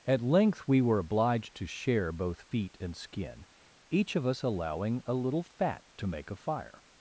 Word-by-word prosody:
At 130 -1 +4
length 185 - +5
we 135 -1 +7
were 115 -4 +4
obliged 110 +5 +1
to - - -7
share 110 -10 0
both 85 +1 -4
feet 105 -6 -5
and 90 -3 -7
skin, - - -9 0.4
each 190 +6 +2
of 125 - +1
us 130 +1 0
allowing 105 - -1
a 120 - -1
little 130 +6 0
fat - - -3
to 100 - -5
make 75 -6 -5
a - - -7
fire. - - -6
120 Hz, 190 wpm, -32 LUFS, 95-130 Hz, 0.4 s, we